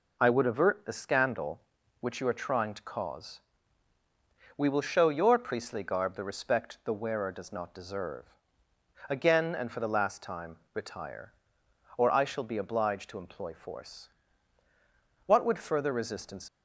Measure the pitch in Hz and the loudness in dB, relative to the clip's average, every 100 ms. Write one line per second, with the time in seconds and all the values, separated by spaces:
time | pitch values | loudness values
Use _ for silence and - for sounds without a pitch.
0 | _ _ 123 123 127 113 185 202 - - | _ _ 4 6 2 4 2 2 -8 -10
1 | - 135 131 117 73 82 _ _ _ _ | 0 2 2 0 -6 -6 _ _ _ _
2 | 120 - 131 117 - 127 107 101 - 113 | -6 -2 -2 -2 0 0 0 -4 -8 -6
3 | 90 71 - - _ _ _ _ _ _ | -6 -8 -14 -18 _ _ _ _ _ _
4 | _ _ _ _ - - 143 143 - 185 | _ _ _ _ -20 0 2 2 2 4
5 | 165 147 208 240 240 120 - 110 92 92 | 6 6 4 4 2 -4 -4 -8 -2 0
6 | 92 92 98 - - 117 - - - 104 | 0 -2 -8 -8 0 0 0 -10 -6 -4
7 | 113 110 98 90 90 101 87 - 90 98 | -2 -2 -4 -6 -10 -10 -10 -12 -8 -6
8 | 87 64 - _ _ _ _ _ _ _ | -4 -8 -14 _ _ _ _ _ _ _
9 | - 135 165 160 165 170 120 - 110 107 | -8 2 4 4 2 -2 -4 -4 0 0
10 | 98 - - 87 85 82 _ 107 - 95 | 0 -4 -10 -8 -10 -14 _ -10 -8 -10
11 | 76 55 - _ _ _ _ _ _ - | -10 -12 -16 _ _ _ _ _ _ 2
12 | 120 135 143 - 113 107 92 113 107 101 | 4 4 2 -2 -4 -4 0 0 2 0
13 | - 101 87 - 90 80 - 69 - - | -6 -12 -12 -10 -10 -10 -12 -12 -14 -18
14 | - _ _ _ _ _ _ _ _ _ | -20 _ _ _ _ _ _ _ _ _
15 | _ _ - 226 233 220 - 151 143 120 | _ _ 4 4 6 -2 0 0 2 -2
16 | 110 104 - 98 - _ | -2 -6 -8 -14 -14 _